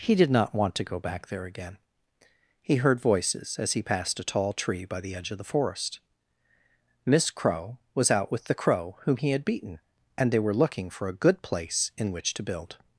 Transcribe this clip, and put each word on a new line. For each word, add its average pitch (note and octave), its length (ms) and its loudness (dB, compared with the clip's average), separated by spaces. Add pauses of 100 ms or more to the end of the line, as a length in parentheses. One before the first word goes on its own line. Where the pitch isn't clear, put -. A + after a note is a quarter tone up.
He A3+ 140 4
did F3 160 6
not A#2+ 240 4
want G#2 200 2
to - 80 -4
go F#2 160 -6
back F2 280 -6
there F#2 180 -8
again. F#2 320 -12 (800)
He - 180 2
heard B2+ 220 4
voices - 600 2
as - 140 -2
he A2 100 -2
passed - 360 -2
a A2 40 -10
tall G2+ 280 0
tree F#2 320 -4
by F#2 160 -6
the F#2+ 140 -8
edge F2+ 160 -8
of G#2 80 -6
the G2+ 60 -12
forest. - 560 -4 (1040)
Miss D3 240 4
Crow F#2+ 480 -2 (160)
was B2+ 160 2
out G2+ 240 2
with - 140 -6
the - 80 0
Crow F#2 480 0
whom C3+ 160 2
he C#3 140 0
had C#3 120 -2
beaten, G#2+ 340 -6 (380)
and B2 160 2
they A#2+ 60 4
were G#2+ 160 2
looking G#2+ 340 0
for F#2+ 200 -6
a F#2 40 -4
good E3+ 300 4
place - 560 -4
in G#2 140 0
which E2+ 200 -4
to - 100 -6
build. F2+ 360 -8 (200)